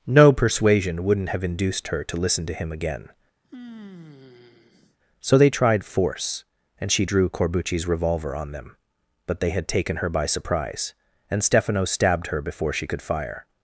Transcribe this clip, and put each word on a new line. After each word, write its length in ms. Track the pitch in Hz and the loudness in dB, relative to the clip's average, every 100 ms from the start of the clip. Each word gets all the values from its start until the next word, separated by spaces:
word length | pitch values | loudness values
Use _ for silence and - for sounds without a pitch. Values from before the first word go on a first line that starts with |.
| - | 4
No 260 | 135 147 | 8 8
persuasion 680 | 135 113 - 107 104 90 82 | 8 0 2 4 4 2 -2
wouldn't 260 | 92 101 90 | 0 0 0
have 140 | 92 | -4
induced 460 | 92 87 95 - - | -4 0 -2 -2 -6
her 140 | 80 | -6
to 120 | - 85 | -4 -4
listen 300 | 90 - 80 | -2 -2 -4
to 80 | |
him 160 | - 80 | -6 -8
again; 380 | 80 82 62 50 _ _ _ _ 247 247 220 202 180 160 139 131 123 120 - _ _ _ _ _ _ | -4 -6 -6 -12 _ _ _ _ -20 -18 -18 -18 -18 -20 -20 -20 -20 -20 -20 _ _ _ _ _ _
so 160 | - 135 | 2 6
they 120 | 143 | 6
tried 360 | - 120 107 | 4 2 2
force; 580 | - - 87 - - - _ _ _ _ | 0 -2 -2 -2 -10 -10 _ _ _ _
and 100 | 101 | -4
she 140 | - | -2
drew 260 | 92 98 90 | 2 2 2
Corbucci's 560 | - 87 87 - 87 85 | 0 -2 0 -2 -4 -2
revolver 500 | 82 82 85 76 69 | 0 0 -2 -4 -8
on 160 | 73 | -8
them, 240 | 73 60 _ _ _ _ _ - | -10 -14 _ _ _ _ _ -8
but 120 | 90 | -2
they 120 | 87 | -2
had 160 | 87 82 | -2 -2
taken 300 | 101 90 82 | -2 -2 -4
her 120 | 87 | -2
by 160 | 80 73 | -2 -2
surprise, 720 | - - 85 60 - - _ _ _ _ | -4 -2 -4 -2 -8 -10 _ _ _ _
and 140 | 107 | -4
Stefano 420 | - 117 - 101 92 | 2 2 2 -2 -2
stabbed 420 | - 95 87 85 | 2 2 2 -2
her 140 | 78 | -6
before 320 | 76 - 78 | -6 -4 -4
she 140 | - 76 | -4 -6
could 160 | 87 | -8
fire." 420 | - 80 64 - _ _ | -4 -4 -4 -12 _ _